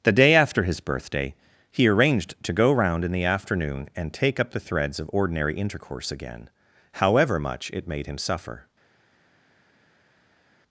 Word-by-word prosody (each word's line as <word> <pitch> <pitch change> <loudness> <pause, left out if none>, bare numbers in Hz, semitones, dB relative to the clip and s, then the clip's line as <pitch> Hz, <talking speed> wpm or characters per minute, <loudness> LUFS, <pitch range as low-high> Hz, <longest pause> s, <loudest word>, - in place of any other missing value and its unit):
The 115 - +6
day 135 +8 +8
after 145 -9 +5
his 90 -3 -3
birthday 70 -1 -5 0.3
he 125 - +3
arranged 115 - +3
to - - -3
go 115 +5 +5
round 90 -10 +1
in 90 - -3
the 90 0 -2
afternoon 90 -7 -2
and 80 -4 -7
take 135 - 0
up - - 0
the - - -5
threads 75 -1 -3
of 75 - -8
ordinary 85 -6 -1
intercourse 100 0 -7
again, - - -12 0.4
however - - +3
much 65 -4 -6
it - - -7
made 70 -2 -7
him 70 - -9
suffer. - - -6
90 Hz, 155 wpm, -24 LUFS, 75-110 Hz, 0.4 s, day